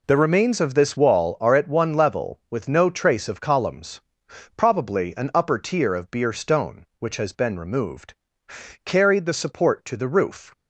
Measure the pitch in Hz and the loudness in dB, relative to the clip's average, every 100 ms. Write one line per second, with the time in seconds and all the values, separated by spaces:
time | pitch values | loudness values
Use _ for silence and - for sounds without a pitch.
0 | - 139 156 180 240 226 156 135 143 - | 2 2 4 2 2 0 0 2 2 4
1 | 139 95 85 95 113 135 147 156 165 151 | 4 4 0 0 2 2 2 0 0 2
2 | 151 95 50 - _ 117 120 151 180 175 | 2 0 -8 -12 _ -8 -2 2 2 2
3 | 180 113 - 101 - 139 98 67 - - | 0 0 -4 -8 -2 0 -2 -8 -18 -20
4 | _ _ _ - - - 226 196 113 98 | _ _ _ -20 -20 0 2 2 -2 -2
5 | 90 101 135 165 170 117 - 180 117 90 | -4 -4 -2 0 0 -4 -2 -2 0 -2
6 | 87 120 120 107 - 156 85 53 - _ | -6 -4 -4 -4 -2 -2 -2 -10 -20 _
7 | 113 - 104 - 123 92 82 131 98 65 | -10 -6 -8 -4 -4 -4 -6 -6 -6 -10
8 | - _ _ _ _ - - - - 185 | -18 _ _ _ _ -20 -20 -18 -2 2
9 | 196 196 170 156 151 - 170 107 - 113 | 4 2 -2 -4 -6 0 0 0 -6 -6
10 | 127 185 - - - _ | 0 0 0 -6 -20 _